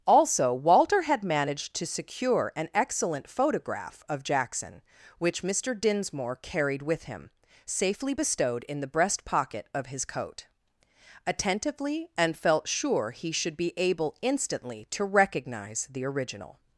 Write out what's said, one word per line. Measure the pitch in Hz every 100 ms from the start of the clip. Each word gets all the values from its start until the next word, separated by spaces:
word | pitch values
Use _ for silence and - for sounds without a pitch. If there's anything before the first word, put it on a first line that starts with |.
| -
Also | 240 320 - 131
Walter | 127 151 196 330 403
had | 302 269
managed | 196 151 143 143 -
to | -
secure | 170 - 156 - 254 208 107
an | - 160
excellent | 202 262 - 196 147 -
photograph | - - 180 - 101 90 - -
of | 143
Jackson, | 139 139 123 - 90 92 _ _ - _
which | 170 170
Mister | 180 196 262
Dinsmore | 220 220 208 190 147 120 127
carried | - 175 143 139
with | 143 160
him, | - 98 - _ _ -
safely | - - 185 208 269
bestowed | 277 294 - 135 120
in | - 147
the | 139
breast | 160 190 -
pocket | - 165 135 107 -
of | 143 123
his | 135
coat. | - 135 95 - - _ _ _ _ _ - - -
attentively | - - 196 302 285 285 311 320 -
and | 165 156
felt | 175 156 -
sure | - 294 180 110
he | - 170
should | 156 170 151
be | 175 -
able | 180 170 156 -
instantly | 240 277 - 170 123 110
to | 107 -
recognize | 202 196 196 156 127 113 104 110 -
the | 131
original. | 131 139 127 101 95 - _